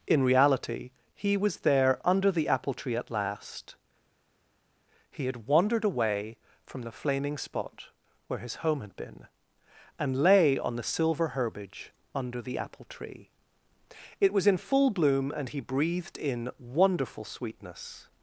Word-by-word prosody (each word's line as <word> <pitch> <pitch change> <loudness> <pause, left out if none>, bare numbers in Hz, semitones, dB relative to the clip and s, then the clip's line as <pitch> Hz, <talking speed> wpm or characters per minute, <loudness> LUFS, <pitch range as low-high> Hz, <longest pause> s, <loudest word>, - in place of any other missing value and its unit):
In 140 - +4
reality 130 -2 +3 0.2
he 200 -1 0
was 200 -3 0
there 130 -2 +3
under 195 +2 +4
the 165 -4 -1
apple 140 - 0
tree 120 -1 -4
at 120 - -5
last. 105 -2 -5 1.4
He 135 - -5
had 120 -4 -5
wandered 205 +10 +3
away 110 - -1 0.3
from 130 - -9
the 115 - -8
flaming 145 +3 -2
spot - - -6 0.4
where - - -5
his 120 0 -7
home 155 -3 0
had 105 -4 -13
been, - - -12 0.7
and 135 -1 0
lay 180 -7 +7
on - - -3
the 120 - -4
silver 165 +2 +1
herbage 110 -8 -6 0.2
under 125 -2 -4
the 125 +1 -5
apple - - -9
tree. - - -12 0.9
It 395 -1 +5
was 200 0 +3
in 195 - +6
full 270 +8 +3
bloom 140 -7 +2
and 135 -5 -5
he 145 - -5
breathed 165 +7 -2
in 125 -4 -3
wonderful 140 - +1
sweetness. - - -10
140 Hz, 150 wpm, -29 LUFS, 120-175 Hz, 1.4 s, lay